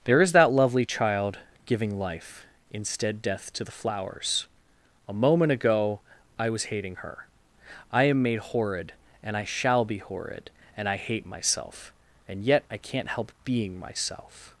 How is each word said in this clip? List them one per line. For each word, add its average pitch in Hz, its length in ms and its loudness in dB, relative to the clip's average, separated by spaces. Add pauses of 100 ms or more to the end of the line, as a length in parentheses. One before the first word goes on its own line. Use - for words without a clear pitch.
There 127 160 6
is 185 100 4
that 165 200 8
lovely 127 320 4
child 101 540 0 (300)
giving 104 320 -2
life 87 480 -8 (240)
instead 107 500 -4
death 95 320 -4
to - 100 -6
the - 80 -10
flowers, - 760 -6 (600)
a 98 60 -8
moment 151 380 4
ago 107 480 2 (400)
I 113 100 -2
was 113 140 -4
hating 98 340 -6
her! - 220 -14 (720)
I 127 120 6
am 139 180 4
made 117 160 2
horrid, 101 540 -2 (300)
and 107 140 -4
I 104 80 -4
shall 123 400 2
be 107 140 -6
horrid, - 500 -12 (260)
and 104 140 -4
I 98 80 -2
hate 95 300 -6
myself, - 680 -6 (340)
and 98 160 -8
yet 139 280 4
I - 60 -8
can't - 320 -8
help 110 220 -6 (140)
being 104 340 -2
myself!" - 720 -10 (100)